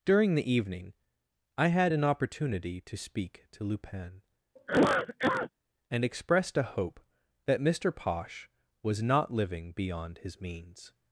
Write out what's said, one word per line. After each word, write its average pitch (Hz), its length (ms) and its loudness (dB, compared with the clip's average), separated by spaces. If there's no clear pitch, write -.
During 202 300 6
the 147 180 2
evening 95 420 0
I 151 80 4
had 175 260 4
an 147 140 2
opportunity 107 760 -2
to - 140 -12
speak - 560 -8
to - 140 -8
Lupin, 95 560 -8
and 120 140 0
expressed - 520 0
a 139 60 2
hope 95 380 -4
that 135 160 2
Mister 165 300 2
Posh - 580 -6
was 107 180 0
not 131 300 2
living 87 400 -2
beyond 85 460 -4
his - 220 -10
means. 87 520 -12